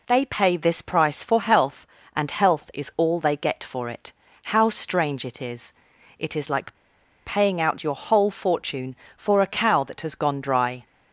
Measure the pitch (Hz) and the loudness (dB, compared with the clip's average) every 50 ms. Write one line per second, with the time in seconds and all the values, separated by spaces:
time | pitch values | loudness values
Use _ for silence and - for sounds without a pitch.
0 | _ - 233 262 285 _ - - 202 185 180 165 151 165 170 - - - - 170 | _ 2 2 2 2 _ -2 2 2 2 2 2 0 0 0 0 -6 0 2 2
1 | 156 151 143 - - - 226 226 196 214 226 180 131 139 - - - _ _ _ | 2 2 0 -4 0 0 0 0 4 4 4 4 4 2 -2 -14 -20 _ _ _
2 | _ - _ - 147 143 - - 202 190 165 143 - - - - 143 - _ - | _ -8 _ -4 -4 -4 0 4 4 4 4 2 -4 -12 -10 -10 -10 -6 _ 0
3 | 165 160 170 170 156 151 147 135 - 151 - _ - - - 127 120 117 117 - | 0 0 0 0 0 0 -2 0 -2 -4 -4 _ -10 -10 -8 -8 -8 -8 -10 -12
4 | _ - _ _ _ _ _ _ _ - - 220 220 226 - - - - - 180 | _ -20 _ _ _ _ _ _ _ 0 2 2 2 2 2 -2 -4 -2 0 0
5 | 160 147 143 127 - 127 - - 135 123 120 120 - - _ _ _ _ _ _ | 0 0 -2 -6 -8 -10 -10 -10 -10 -10 -6 -8 -8 -10 _ _ _ _ _ _
6 | _ - _ _ - - - 156 139 143 143 131 95 - _ _ _ _ _ _ | _ -20 _ _ -8 -6 -4 -6 -4 -2 -4 -4 -4 -8 _ _ _ _ _ _
7 | _ _ _ _ _ - - 208 208 202 185 170 160 160 - - - 151 143 - | _ _ _ _ _ -4 0 2 2 2 2 0 0 -2 -2 -2 -4 -4 -4 -4
8 | - - 226 208 202 208 196 - - 190 175 - - - - 135 127 131 127 _ | 0 2 4 4 4 2 -2 -2 0 0 0 0 -2 -8 -8 -6 -8 -8 -10 _
9 | - - - _ - - 202 202 196 185 - - 226 226 190 147 139 - - - | -20 -20 -20 _ 0 2 2 2 2 0 -2 0 2 2 2 2 0 -2 -8 -8
10 | - 160 - _ 156 147 139 139 131 139 135 127 123 123 127 123 117 _ _ _ | -8 -8 -6 _ -2 -2 -2 -2 -2 0 2 2 2 0 -4 -10 -16 _ _ _
11 | _ _ | _ _